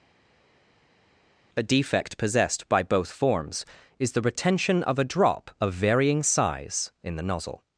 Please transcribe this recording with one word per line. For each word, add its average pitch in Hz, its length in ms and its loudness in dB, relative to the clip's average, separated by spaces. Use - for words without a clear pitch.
A 127 80 -2
defect 131 540 0
possessed 107 540 0
by 98 120 4
both 90 280 0
forms 98 560 -2
is 127 140 -2
the 117 80 2
retention 175 600 0
of 131 140 -2
a 139 60 0
drop 147 560 0
of 98 140 0
varying 127 480 2
size 82 720 -2
in 85 120 -6
the 80 80 -4
nozzle. 90 400 -6